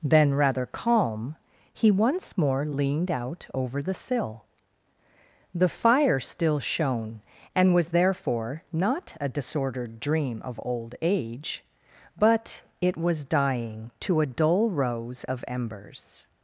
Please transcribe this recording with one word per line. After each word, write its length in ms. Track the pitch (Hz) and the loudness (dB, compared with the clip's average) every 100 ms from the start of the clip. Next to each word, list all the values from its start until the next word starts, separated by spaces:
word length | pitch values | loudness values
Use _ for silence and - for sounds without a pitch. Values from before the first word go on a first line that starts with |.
Then 300 | 143 156 147 | 6 6 6
rather 320 | 139 143 127 | 4 2 2
calm, 680 | 127 - 233 233 131 110 120 156 _ _ _ | -4 -4 2 2 2 -2 -6 -8 _ _ _
he 180 | - 220 | 2 4
once 460 | 190 226 349 - - | 4 2 0 -4 0
more 280 | 147 131 | 2 2
leaned 460 | 151 139 139 147 180 | -2 0 0 0 0
out 360 | 135 120 165 - | -2 -4 -8 -6
over 280 | - 127 131 | -4 -2 -2
the 120 | 151 | -4
sill. 520 | 190 - 247 117 113 _ _ _ _ _ _ _ _ _ _ _ | -6 -4 -2 -2 -8 _ _ _ _ _ _ _ _ _ _ _
The 160 | 170 175 | 0 0
fire 500 | - 233 262 285 135 | 4 4 4 4 2
still 400 | - - 165 151 | -2 -2 0 0
shone 640 | - - 143 120 110 110 _ - - | -2 -2 0 0 -4 -10 _ -20 -6
and 200 | 180 185 | 2 4
was 140 | 175 160 | 4 2
therefore 760 | 170 185 185 - 117 113 151 _ | 2 2 0 -2 -2 -2 -8 _
not 420 | 160 190 311 - - | -2 0 -2 -6 -6
a 100 | 139 | -4
disordered 720 | 131 - 147 135 123 117 113 | -4 -4 -2 -2 -4 -8 -6
dream 420 | 143 160 139 113 | -2 0 0 -4
of 160 | 123 113 | -6 -6
old 320 | - 123 117 - | -4 -4 -6 -4
age, 640 | 170 196 113 120 156 - _ _ _ - - - | 0 0 -2 -8 -8 -10 _ _ _ -20 -20 2
but 440 | 214 226 - - _ _ | 2 4 -2 -10 _ _
it 180 | 180 - | -2 0
was 280 | 165 160 | 0 0
dying 680 | 139 151 139 127 113 110 113 _ | 0 2 2 0 -4 -8 -12 _
to 200 | - 160 | 0 2
a 40 | |
dull 440 | 147 120 156 180 226 | 2 2 2 4 2
rose 540 | 165 127 117 117 127 | 0 0 -2 -6 -8
of 200 | - 131 - | -6 -6 -4
embers. 800 | 127 117 104 101 - - - - _ | -4 -4 -6 -12 -16 -14 -18 -20 _